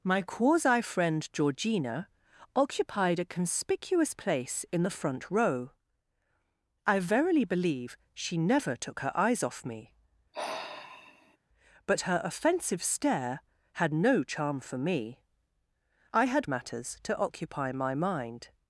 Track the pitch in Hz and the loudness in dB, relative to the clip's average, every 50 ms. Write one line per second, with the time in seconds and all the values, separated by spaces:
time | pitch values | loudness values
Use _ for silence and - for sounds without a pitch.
0 | _ 185 185 196 180 - - - 226 269 330 339 - 269 240 240 226 - - 185 | _ 2 0 2 0 -4 -2 2 4 6 6 6 6 4 4 4 2 0 0 2
1 | 175 165 156 156 147 - - - 151 143 139 - - 220 220 190 139 120 117 147 | 4 4 2 0 -2 -4 -2 2 2 2 2 0 -2 0 0 0 0 -2 -4 -6
2 | 202 _ _ _ _ _ _ - - _ _ 247 285 - - - 359 - - 208 | -8 _ _ _ _ _ _ -20 -20 _ _ 2 2 2 0 -4 -4 -2 0 0
3 | 190 175 175 170 175 _ - 175 180 175 - - - - 381 - - - 381 349 | 2 2 2 0 -2 _ -2 -2 -2 0 -2 -4 -2 -2 -4 -4 -2 0 2 2
4 | 320 - - - - - 160 131 123 - - - - _ - 170 170 202 - - | 2 2 -2 -4 -2 0 0 0 -2 -4 -6 -8 -6 _ 0 0 0 0 -2 -2
5 | - 151 127 135 - - 180 214 233 190 135 123 123 131 _ _ _ _ _ _ | -2 -2 -2 -2 -6 -2 0 2 2 2 0 -2 -4 -8 _ _ _ _ _ _
6 | _ _ _ _ _ _ _ _ _ _ _ _ _ _ _ _ _ - 202 196 | _ _ _ _ _ _ _ _ _ _ _ _ _ _ _ _ _ 2 2 2
7 | 180 175 214 254 311 370 349 302 233 180 185 180 180 175 147 127 120 - - _ | 2 2 4 4 4 4 4 4 4 2 2 2 2 2 0 0 -6 -10 -14 _
8 | _ _ _ - - - 175 165 160 185 254 294 - 165 123 - - - - - | _ _ _ -10 -6 -2 0 2 2 4 4 2 2 0 -4 -4 -6 -10 -8 -4
9 | 139 135 - - 185 226 247 - 151 123 - - - 127 113 110 113 - _ _ | -6 -2 0 2 2 2 2 2 0 -4 -4 -6 -8 -8 -8 -8 -12 -16 _ _
10 | _ _ _ _ _ _ _ - - - - - - - - - - - - - | _ _ _ _ _ _ _ -8 -6 -6 -6 -8 -10 -12 -14 -16 -16 -18 -20 -20
11 | - - - _ _ _ _ _ _ _ _ _ _ _ - - _ - 196 170 | -20 -20 -20 _ _ _ _ _ _ _ _ _ _ _ -20 -12 _ 0 0 0
12 | - 190 180 170 - 175 - - - 311 359 349 - - 202 170 - - - - | 2 0 0 0 0 -4 -6 0 2 2 2 2 0 -4 -4 -2 -2 -4 -2 0
13 | - 294 240 151 127 123 127 160 _ _ _ _ _ _ _ - 175 156 151 156 | 0 0 0 0 0 -2 -4 -6 _ _ _ _ _ _ _ -2 0 2 2 4
14 | 180 254 269 180 135 - - - 151 147 143 135 - - - 127 135 175 185 139 | 4 4 4 4 0 -2 -4 -4 -2 -2 -2 -4 -6 -8 -6 -4 -2 0 0 -2
15 | 107 113 127 _ _ _ _ _ _ _ _ _ _ _ _ _ _ _ _ _ | -4 -6 -12 _ _ _ _ _ _ _ _ _ _ _ _ _ _ _ _ _
16 | _ _ - 220 254 254 247 - - 151 135 120 - - - 117 120 - - - | _ _ 2 2 2 4 2 0 0 0 -4 -4 -4 -6 -10 -8 -8 -10 -12 -10
17 | - - 214 - 208 - - - 170 - - 147 139 131 127 135 135 131 131 143 | -4 -4 0 0 0 -2 -2 -8 -10 -8 -6 -4 -4 -4 -2 -2 -2 -2 0 0
18 | 170 196 185 147 120 117 117 117 - - _ _ _ | 0 0 0 -2 -4 -6 -10 -14 -16 -20 _ _ _